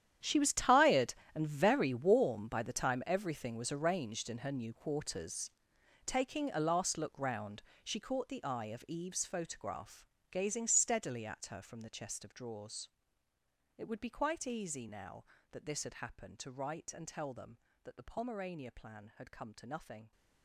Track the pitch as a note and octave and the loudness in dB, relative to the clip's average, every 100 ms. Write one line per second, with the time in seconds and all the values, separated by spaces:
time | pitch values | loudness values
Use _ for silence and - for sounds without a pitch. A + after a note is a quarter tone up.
0 | _ _ - D4+ C#4+ - - B3+ D4+ D3+ | _ _ 2 4 4 4 8 10 10 8
1 | A#2+ - - D#3 D#3 C#3+ F#3+ C#4 D3+ A#2+ | 4 -4 -10 -2 -2 6 6 6 4 4
2 | E3 A#3+ F#3 A2 A2 A#2 A2 - C#3 B2+ | 6 8 8 2 -2 -2 0 0 2 2
3 | - F#3+ G3+ D3 B2 A2+ A#2+ C#3+ E3 F#3 | 2 0 0 -4 -4 -4 -4 2 2 2
4 | A#2 G#2+ - A#2 C#3 C#3 A2+ A2+ D#3 D3 | -2 -6 -6 -4 -2 -2 -4 -6 -2 -2
5 | - F#2 E2 - - _ _ _ _ _ | -2 -6 -6 -8 -8 _ _ _ _ _
6 | - C4 C4 D4+ C#4+ D#3 D#3 F3 F#3 - | -2 0 0 -2 -2 2 2 2 2 -2
7 | D#3 - C3+ A2 G#2+ G#2 - - - A3 | -4 -2 -2 -2 -4 -10 -16 -16 -8 -8
8 | - C4 - C4 C#3+ B2 A2 A#2 - E3+ | -2 -4 -2 -6 -4 -2 -4 -8 -6 -6
9 | F3+ - - F3+ E3 - G2+ - - - | -4 -4 -2 -4 -4 -6 -6 -6 -10 -18
10 | - _ _ F3+ G3+ A#3 A#3 - - A3+ | -20 _ _ -2 0 0 4 6 6 2
11 | D#3 A#2+ G#2+ - - F#2+ - A#2 A2+ - | 0 -6 -6 -8 -10 -10 -10 -12 -10 -10
12 | G#2+ - G#2 - B2 G#2+ G#2+ - - _ | -8 -8 -10 -10 -8 -8 -8 -10 -12 _
13 | _ _ _ _ _ _ _ - - A3 | _ _ _ _ _ _ _ -12 -8 -6
14 | A#3+ - D4 E4 C4 A#3 F#3+ C#3+ A2+ G#2 | -6 0 0 0 -4 -4 -4 -6 -8 -10
15 | F#2+ G#2+ - - _ C3+ - D3 B2 - | -10 -12 -18 -20 _ -10 -6 -6 -6 -8
16 | A#2+ - - G2 C#3 B2+ C#3 E3 - - | -10 -10 -16 -12 -12 -4 -4 -4 -10 -10
17 | D#3+ - D3 A#2+ G#2+ A#2 _ _ - - | -10 -6 -6 -6 -14 -18 _ _ -16 -14
18 | - - B3 G#3 F#3 E3+ B2 - A#2 G#2+ | -10 -6 -4 -4 -6 -6 -10 -12 -14 -14
19 | G#2+ - B2+ - A#2+ G#2+ A#2 D#3 - A2 | -16 -16 -16 -12 -12 -12 -8 -8 -8 -14
20 | A2+ _ _ _ | -16 _ _ _